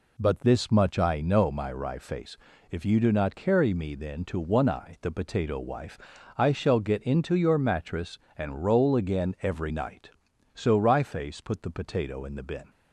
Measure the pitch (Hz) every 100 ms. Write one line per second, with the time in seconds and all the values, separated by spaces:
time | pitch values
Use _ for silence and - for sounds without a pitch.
0 | _ - 104 95 120 123 - 107 95 -
1 | 85 78 80 104 85 71 67 65 67 64
2 | - 62 - - - - _ 87 92 110
3 | 117 104 98 - - 190 135 87 78 69
4 | 76 73 90 92 80 110 139 67 - 85
5 | 90 80 90 101 76 69 64 64 - -
6 | - - - - 131 143 147 120 101 104
7 | 120 151 - 180 165 156 127 85 - 82
8 | 85 - _ - 76 69 92 117 139 131
9 | 98 95 90 - 98 80 78 78 64 -
10 | - _ _ _ _ - 131 107 110 139
11 | - 92 71 - - 107 90 82 85 95
12 | 71 67 69 71 - 67 - _ _